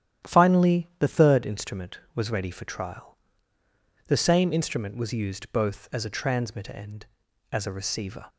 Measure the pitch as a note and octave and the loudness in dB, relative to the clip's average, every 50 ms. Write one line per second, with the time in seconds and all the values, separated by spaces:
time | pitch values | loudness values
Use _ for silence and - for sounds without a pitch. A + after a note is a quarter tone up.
0 | _ _ _ _ - - - F3 F3 F#3 F3+ F3+ F3+ F3 F3 F3 E3 _ _ _ | _ _ _ _ -18 4 6 6 8 8 6 6 6 4 4 2 -2 _ _ _
1 | C#3+ C#3 - - D#3 D3 C#3 B2 A#2+ G#2+ G#2+ - - - - F#2+ F2+ F2+ - - | -2 -2 6 6 8 8 8 4 2 -2 -8 -8 -8 -10 -8 -10 -10 -12 -14 -20
2 | _ _ _ B2+ A2 G#2+ A#2 G2 F#2 F2+ E2+ - - - - - G2 F2+ F2+ - | _ _ _ -6 -4 -2 -4 -4 -4 -6 -8 -10 -12 -12 -8 -8 -8 -8 -10 -14
3 | - - _ _ _ _ _ _ _ _ _ _ _ _ _ _ _ _ _ _ | -18 -20 _ _ _ _ _ _ _ _ _ _ _ _ _ _ _ _ _ _
4 | _ - C#3+ A#2+ - - E3+ F3+ F#3 F3 D3 E3 D#3 - - C3+ G#2+ G2 G#2+ A#2+ | _ -2 0 2 4 4 4 4 4 2 0 -2 -2 -2 -4 -6 -6 -6 -6 -6
5 | A#2+ G#2 - A2+ G#2 G2 F#2 - - - - A#2+ G#2+ G#2 G2 - - _ - A#2+ | -6 -4 -4 -4 -4 -4 -6 -8 -14 -4 -2 0 0 0 -2 -6 -12 _ -8 -8
6 | G2+ G#2 - - - C#3+ B2+ B2 A#2+ A#2 - A2 G2 - - G2 G#2 G#2 G#2 G#2+ | -8 -6 -8 -4 -4 -2 -2 -2 -2 -4 -8 -10 -12 -10 -12 -12 -12 -12 -14 -16
7 | - _ _ _ _ _ _ _ _ _ - A2 G2+ G#2+ F#2+ G2 G2 - - A#2 | -18 _ _ _ _ _ _ _ _ _ -6 -4 -4 -4 -8 -8 -8 -8 -6 -6
8 | G2+ F#2+ A#2 - - - _ | -8 -8 -10 -12 -16 -18 _